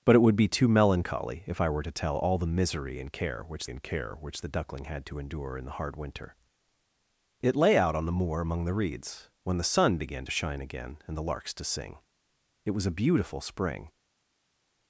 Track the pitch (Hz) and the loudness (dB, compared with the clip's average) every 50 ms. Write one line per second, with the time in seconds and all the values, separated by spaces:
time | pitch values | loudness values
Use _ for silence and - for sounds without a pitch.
0 | _ - 117 120 117 113 107 101 110 98 - - 131 117 110 107 107 101 95 90 | _ 8 8 10 10 8 8 6 4 4 4 4 4 6 8 8 8 8 6 4
1 | 87 - - - - 58 64 80 - - - - 87 80 73 76 73 80 - - | 2 0 -4 -4 -4 -4 -6 -8 -6 -8 -2 0 0 2 2 0 -2 -4 -6 -4
2 | - 78 73 - - 90 92 87 87 82 85 90 92 85 - 78 69 65 65 65 | -2 -2 -2 0 2 0 2 2 0 0 2 2 2 0 0 -4 -6 -6 -8 -8
3 | 65 67 - - 92 78 62 53 - 80 80 78 - - 62 64 - - 90 78 | -8 -10 -6 -4 -4 -4 -4 -6 -8 -10 -10 -10 -8 -10 -10 -12 -8 -6 -4 -4
4 | 62 55 55 76 73 73 - - - 78 - 85 73 - - 69 69 76 78 71 | -4 -6 -10 -10 -12 -12 -10 -10 -10 -6 -4 -6 -6 -6 -10 -10 -10 -8 -10 -10
5 | 69 - 76 73 71 71 82 76 69 67 64 65 65 65 65 - 78 73 65 76 | -8 -8 -8 -8 -8 -6 -8 -8 -6 -8 -8 -8 -10 -10 -8 -6 -6 -6 -6 -8
6 | 76 71 - - - - - _ _ _ _ _ _ _ _ _ _ _ _ _ | -10 -10 -10 -12 -16 -16 -18 _ _ _ _ _ _ _ _ _ _ _ _ _
7 | _ _ _ _ _ _ _ _ - 123 131 139 160 208 214 127 92 80 78 78 | _ _ _ _ _ _ _ _ 0 0 2 4 4 4 6 4 4 2 2 0
8 | 80 85 87 92 92 85 78 82 85 82 82 85 85 87 92 107 107 85 62 58 | 0 0 0 0 0 0 0 -2 -2 -2 -2 -2 -2 -2 0 0 -2 -2 -4 -6
9 | - - - - - _ _ _ _ 92 90 87 85 - - 190 185 131 92 76 | -10 -12 -14 -14 -18 _ _ _ _ -2 -2 0 0 0 2 2 4 4 2 0
10 | 78 67 71 64 65 - - - - 78 71 69 67 64 67 65 60 62 73 - | -2 -6 -8 -10 -8 -6 -6 -4 -4 -4 -4 -6 -8 -8 -10 -10 -10 -10 -12 -14
11 | _ - 80 76 78 85 - 107 - - - - 82 - - 110 - 50 50 - | _ -8 -6 -4 -4 -4 -4 -4 -6 -12 -12 -8 -8 -6 -6 -6 -8 -10 -14 -18
12 | _ _ _ _ _ _ _ _ _ _ _ _ _ 107 95 104 92 98 80 85 | _ _ _ _ _ _ _ _ _ _ _ _ _ -4 -2 0 0 -2 0 2
13 | 110 156 180 123 87 - - 69 - - - - 98 82 62 50 52 - _ _ | 2 2 4 2 0 -2 -6 -10 -10 -10 -6 -4 -4 -4 -4 -6 -12 -16 _ _
14 | _ _ _ _ _ _ _ _ _ _ _ _ _ _ _ _ _ | _ _ _ _ _ _ _ _ _ _ _ _ _ _ _ _ _